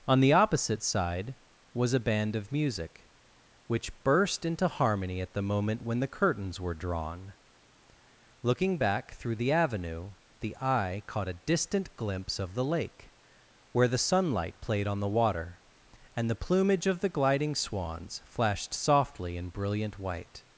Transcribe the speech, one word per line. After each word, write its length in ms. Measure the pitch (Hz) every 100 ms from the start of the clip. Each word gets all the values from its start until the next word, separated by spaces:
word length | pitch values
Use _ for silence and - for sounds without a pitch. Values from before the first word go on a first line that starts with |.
| -
On 120 | 131
the 140 | 135
opposite 480 | 160 214 156 - 107
side 540 | - 101 87 87 110 131 - _ _
was 180 | 120 120
a 60 | 127
band 360 | 110 107 107
of 160 | 107 101
music, 540 | 143 151 101 82 - - _ _ _ _ _ -
which 260 | 117 - -
burst 420 | 135 151 196 -
into 220 | 165 165 180
harmony 540 | - 127 101 92 92
at 140 | 92
the 80 | 101
moment 420 | 101 104 104 113
when 140 | 113 117
the 80 | 135
curtains 520 | - 190 113 98 85
were 140 | 90
drawn. 600 | 82 90 85 78 87 98 - _ _ _ _ - - - - - -
Looking 380 | 120 123 190 175
back 380 | 107 107 -
through 200 | - 120
the 160 | 110 123
avenue, 600 | 160 160 107 85 82 92 98 _ _
the 160 | 110 -
eye 420 | 131 127 95 101
caught 220 | - 107 92
a 60 |
distant 600 | 87 - 165 - 202 185 -
glimpse 420 | 107 95 95 -
of 160 | 92
the 80 | 104
lake, 480 | 135 165 98 - - _ _ - _ _ _
where 160 | 120 123
the 80 | 123
sunlight 640 | - 185 180 104 85 -
played 260 | - 104 101
on 140 | 101
the 60 | 101
water, 520 | 110 113 87 82 87 - - - - -
and 140 | - 117
the 60 |
plumage 520 | 113 - 185 196 190 196
of 140 | 180
the 80 | 196
gliding 440 | 156 135 139 151
swans 680 | 143 - 101 82 82 82 -
flashed 480 | - - 110 98 -
softly 640 | - - 143 127 - 87
in 140 | 87 90
brilliant 500 | 101 101 104 107 98
white. 440 | 95 87 87 - -